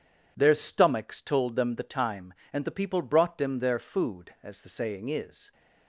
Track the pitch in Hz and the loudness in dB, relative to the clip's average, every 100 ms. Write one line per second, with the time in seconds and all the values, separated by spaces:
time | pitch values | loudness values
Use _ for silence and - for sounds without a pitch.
0 | _ _ _ - 143 147 - - 175 117 | _ _ _ 4 4 6 2 6 4 4
1 | 110 - - 143 123 117 120 120 123 135 | -4 -10 0 0 2 0 0 -2 -6 -2
2 | 117 101 90 - - 143 131 - 196 185 | -2 -4 -12 -20 -8 -6 -6 -4 -4 -4
3 | 127 156 170 - 135 131 127 120 - 190 | 2 4 4 0 -4 0 -2 -2 -4 -2
4 | 147 90 87 - 101 98 - - 113 98 | -2 -4 -16 -18 -14 -12 -6 -4 -2 -4
5 | 117 151 - - - _ _ _ | -4 -6 -6 -12 -16 _ _ _